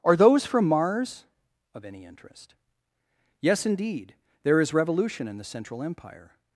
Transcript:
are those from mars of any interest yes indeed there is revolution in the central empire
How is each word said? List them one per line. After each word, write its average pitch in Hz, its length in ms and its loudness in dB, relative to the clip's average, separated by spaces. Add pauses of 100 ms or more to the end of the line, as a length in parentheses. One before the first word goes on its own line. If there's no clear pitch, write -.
are 170 120 6
those 240 300 6
from 226 220 0
mars 180 580 -2 (480)
of 104 120 -18
any 95 200 -16
interest - 500 -20 (840)
yes 190 260 0
indeed 196 500 -4 (280)
there 151 160 4
is 151 140 0
revolution 165 540 -2
in 104 100 -10
the 104 60 -14
central 117 400 -12
empire 110 540 -14 (180)